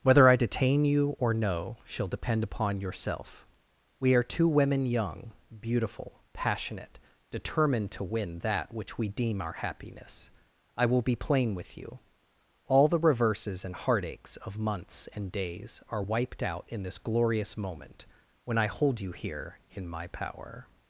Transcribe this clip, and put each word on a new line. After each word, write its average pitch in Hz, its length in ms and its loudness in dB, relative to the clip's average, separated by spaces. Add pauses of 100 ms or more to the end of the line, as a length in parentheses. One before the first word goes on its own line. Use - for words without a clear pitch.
"Whether 131 240 10
I 127 80 10
detain 131 480 2
you 143 360 2
or 117 140 2
no 101 500 0
shall - 240 -4
depend 110 360 -2
upon 101 380 -2
yourself. - 640 -6 (540)
We 127 160 6
are 123 80 6
two - 240 2
women 139 400 4
young, 110 460 -2 (260)
beautiful 113 580 -2 (160)
passionate - 640 -4 (320)
determined 127 640 0
to - 140 -6
win 92 340 -4
that 95 340 -2
which 110 240 -6
we 107 120 0
deem 110 320 -2
our 82 100 -4
happiness. - 800 -10 (460)
I 123 80 2
will 123 160 4
be 120 140 0
plain 123 400 0
with - 220 -10
you. - 220 -12 (680)
All 135 220 6
the 165 120 2
reverses 113 680 2
and 90 100 -8
heartaches 92 600 -2
of 98 200 -10
months 107 500 -4
and 98 240 -8
days 98 580 -6
are 107 120 -2
wiped 110 440 -2
out 87 240 -4
in 107 140 -6
this 92 160 -6
glorious 113 580 0
moment 92 500 -8 (380)
when 113 140 0
I 110 80 2
hold 123 340 0
you 95 120 -6
here 82 480 -10 (100)
in 92 180 -10
my 85 200 -8
power. - 600 -10 (220)